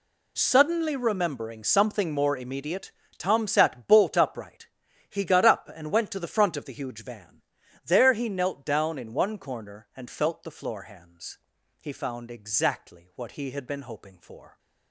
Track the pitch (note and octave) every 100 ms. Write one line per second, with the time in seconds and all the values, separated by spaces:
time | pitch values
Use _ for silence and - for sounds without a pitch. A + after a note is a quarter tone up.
0 | _ _ _ - - B3+ D4 E4+ D#4+ C#4
1 | A#3+ F#3+ E3+ B2+ A2+ A2+ - G3 G#3+ G#3
2 | F3 D3 C#3+ C3+ B2+ C#3 C#3+ F#3 - _
3 | _ _ F#3 A3+ A3 - D#3+ - - G#3+
4 | F3 F3 D#3 - F#2+ _ - _ _ _
5 | _ G3+ E3+ F#3 A3 - - D#3+ D3+ G3+
6 | G#3 G3+ - - G3+ D3+ B2 A#2+ C3 A2+
7 | A#2 A2 E2+ _ _ _ _ - - F#3+
8 | C4 A3 A#3 F#3 F#3 C#3+ C#3+ D3 D#3 D3+
9 | A2+ A#2+ G3 G#3+ C#3+ A#2+ G#2 G#2 _ -
10 | B2 - D#3 E3 E3 - C3 G#2+ G2 F#2+
11 | F2 E2+ - - _ _ _ _ D3+ C3+
12 | C3 A#2+ A#2 A#2+ G#2 A2 D#3 - - F2
13 | F2+ - A#2 - C#3 C#3 B2+ C#3+ B2 A2
14 | G2+ F#2 - E2+ - _ _ _ _